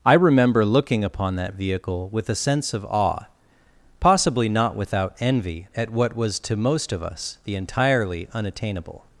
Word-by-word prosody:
I - - +9
remember 125 -10 +6
looking 125 0 +2
upon 95 0 -3
that 90 +1 -5
vehicle 95 -1 -5
with 110 +1 -4
a 110 - 0
sense 140 +6 0
of 105 -3 -5
awe, 105 -1 -1 0.7
possibly 175 - +4
not 110 -1 +1
without 95 -2 -3
envy 100 -8 -2
at 115 -1 -3
what 120 0 0
was 110 -5 -2
to 110 - -4
most 145 +7 0
of 95 -4 -5
us 85 -2 -7
the 105 - -5
entirely 100 -2 0
unattainable. 100 -4 -7
110 Hz, 165 wpm, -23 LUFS, 95-125 Hz, 0.7 s, I